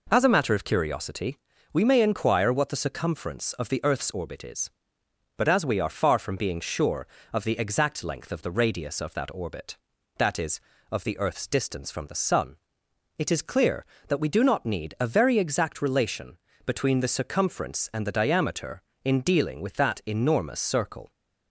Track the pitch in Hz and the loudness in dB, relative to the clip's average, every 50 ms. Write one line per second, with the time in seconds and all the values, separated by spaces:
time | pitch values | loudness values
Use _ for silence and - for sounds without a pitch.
0 | _ - - 247 240 262 214 156 - - 110 98 - - - 92 80 76 71 71 | _ 4 4 6 6 6 6 4 4 2 0 0 2 0 2 2 2 0 -4 -6
1 | - - - - 90 117 143 _ _ _ _ _ _ _ - 151 208 247 269 247 | -6 -10 -8 -6 -6 -6 -6 _ _ _ _ _ _ _ 0 2 4 6 6 6
2 | 220 214 202 - - 123 101 90 95 113 123 135 143 - - - - 139 - - | 6 4 2 2 4 4 4 6 4 4 2 2 0 -2 -2 -4 -4 -4 -4 -2
3 | - 165 160 - - 80 71 60 - - - - 120 - 135 117 - 147 139 123 | -2 -2 -2 -2 -4 -8 -8 -6 -8 -10 -6 -6 -2 -2 -2 0 2 0 0 0
4 | - - - 98 82 73 - - - 62 58 - - - _ _ _ _ _ _ | -2 -6 -4 -6 -6 -6 -8 -12 -10 -12 -10 -10 -10 -10 _ _ _ _ _ _
5 | _ _ _ _ _ _ _ - 107 139 175 202 165 135 110 95 82 80 - - | _ _ _ _ _ _ _ 0 2 2 2 2 2 2 0 2 0 -2 0 2
6 | - 151 127 113 - - 95 92 107 95 85 85 - - - - 160 110 78 69 | 4 4 4 4 2 -4 -4 -2 -2 -2 -2 -4 -6 -6 0 0 2 2 0 -2
7 | 65 _ - - - _ - 110 101 113 110 110 117 101 - 151 151 147 - - | -6 _ -18 -20 -14 _ -6 -2 -2 -2 -2 -2 -4 -2 0 0 0 0 -2 -6
8 | - 82 69 62 - - - 82 - 90 87 110 120 113 101 90 76 71 - - | -6 -6 -6 -8 -6 -8 -8 -6 -6 -4 0 2 0 2 0 -2 -6 -8 -6 -8
9 | 80 78 - - 69 - - 92 87 80 76 - - - - _ _ _ _ _ | -8 -6 -6 -8 -8 -6 -8 -8 -8 -8 -8 -10 -12 -14 -18 _ _ _ _ _
10 | _ _ _ - 120 104 - - 82 78 - - _ _ _ _ _ _ 104 101 | _ _ _ -2 -2 0 0 -2 -4 -4 -6 -10 _ _ _ _ _ _ -6 -4
11 | - 110 - - 101 92 - - - - - 135 - - - 73 69 - - - | -4 -4 -4 -2 -2 -2 -2 -6 -6 -2 -2 -2 -2 -2 -10 -10 -10 -10 -10 -10
12 | 73 - - - - - 180 135 80 64 - _ _ _ _ _ _ _ _ _ | -10 -8 -8 -6 -2 0 0 0 0 -2 -10 _ _ _ _ _ _ _ _ _
13 | _ _ _ - 151 - 170 156 - - - 254 262 143 78 - - _ - - | _ _ _ -8 -2 -2 -2 -2 -2 -2 2 2 2 2 2 -2 -8 _ -20 -20
14 | _ - 143 143 156 151 143 214 254 277 220 - _ 113 107 85 - - - _ | _ -4 -2 0 0 2 4 4 4 4 2 2 _ -2 -2 -2 -4 -6 -4 _
15 | 123 117 120 202 240 262 247 220 185 151 143 - 165 156 - - 147 139 131 135 | -4 2 4 4 4 4 4 2 2 0 0 0 0 0 -2 -2 -2 2 2 2
16 | 120 98 - - - 62 - _ _ _ _ _ - - 120 - - 135 135 127 | 2 0 -2 -10 -12 -16 -18 _ _ _ _ _ -4 -4 -2 0 2 2 2 2
17 | 127 123 - - 131 _ - 190 190 180 - - 78 64 - - - - - 110 | 2 0 -2 -2 -4 _ 0 0 0 0 0 -4 -8 -6 -6 -8 -8 -6 -4 -4
18 | 104 104 95 110 107 127 165 185 160 95 - - - 67 - - _ _ _ _ | -4 -2 0 0 2 2 2 2 0 -2 -4 -6 -10 -10 -12 -12 _ _ _ _
19 | _ 131 135 131 127 180 185 165 107 76 64 71 87 98 _ - 143 120 98 - | _ 2 2 2 2 4 4 4 2 0 -4 -6 -8 -8 _ 0 0 0 0 -4
20 | _ 110 107 110 120 147 160 120 82 71 65 - - - - 123 101 - - - | _ -4 -2 0 2 2 2 2 0 -4 -6 -6 -4 0 0 0 -2 -2 -8 -16
21 | 55 - _ _ _ _ _ _ _ _ | -16 -16 _ _ _ _ _ _ _ _